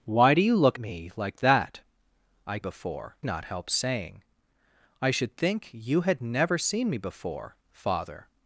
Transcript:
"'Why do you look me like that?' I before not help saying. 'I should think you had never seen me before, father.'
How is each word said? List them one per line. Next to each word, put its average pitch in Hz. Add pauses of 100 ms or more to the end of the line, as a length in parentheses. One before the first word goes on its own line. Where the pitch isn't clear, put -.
"'Why 120
do 165
you 226
look 143
me 90
like 98
that?' 127 (680)
I 104
before 85
not 85
help 92
saying. 101 (800)
'I 131
should -
think 202
you 120
had 175
never 143
seen 233
me 135
before, 78 (160)
father.' 87 (180)